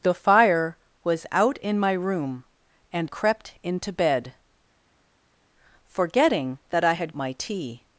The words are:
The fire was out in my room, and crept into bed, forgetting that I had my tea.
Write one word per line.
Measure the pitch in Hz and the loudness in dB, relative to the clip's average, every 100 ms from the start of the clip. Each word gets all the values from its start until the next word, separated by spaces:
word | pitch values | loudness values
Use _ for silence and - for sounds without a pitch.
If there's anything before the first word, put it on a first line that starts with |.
The | 185 | 0
fire | 175 - 202 226 165 160 - _ _ | 0 4 6 6 4 -2 -6 _ _
was | 175 165 - | -4 -4 -2
out | 175 226 - | 0 0 0
in | 208 208 | -4 0
my | 196 | 0
room, | 185 185 185 139 127 - _ _ _ _ | 0 -2 -2 -4 -8 -14 _ _ _ _
and | 170 | -6
crept | 165 - 214 220 - - | -6 -2 0 0 -8 -12
into | 175 180 - | -6 -6 -6
bed, | 180 165 131 123 - _ _ _ _ _ _ _ _ _ _ _ _ _ _ _ | -2 0 0 -4 -16 _ _ _ _ _ _ _ _ _ _ _ _ _ _ _
forgetting | - 175 247 320 196 131 131 _ | -4 0 2 2 2 -4 -8 _
that | 170 | 0
I | 170 | 0
had | 170 165 143 | 0 -6 -6
my | 135 | -8
tea. | 131 - 202 131 123 _ | -8 -8 -6 -8 -12 _